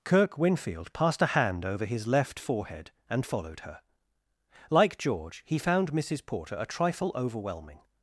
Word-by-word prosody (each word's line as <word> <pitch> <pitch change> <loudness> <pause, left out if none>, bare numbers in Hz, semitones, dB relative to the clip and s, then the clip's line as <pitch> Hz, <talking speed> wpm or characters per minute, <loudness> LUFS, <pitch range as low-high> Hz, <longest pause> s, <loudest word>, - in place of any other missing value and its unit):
Kirk 190 -1 +5
Winfield 150 - 0
passed 160 +1 +2
a 180 - +7
hand 110 - +2
over 100 +3 -3
his 115 -1 -4
left 135 +2 +2
forehead - - -5 0.2
and 125 +2 -1
followed 80 -9 -6
her. - - -14 0.9
Like - - +6
George, 80 +1 -4
he 155 0 -1
found 180 0 +2
Missus 155 -2 -1
Porter - - -7
a - - -4
trifle 175 +2 0
overwhelming. 100 - -6
130 Hz, 155 wpm, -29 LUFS, -, 0.9 s, a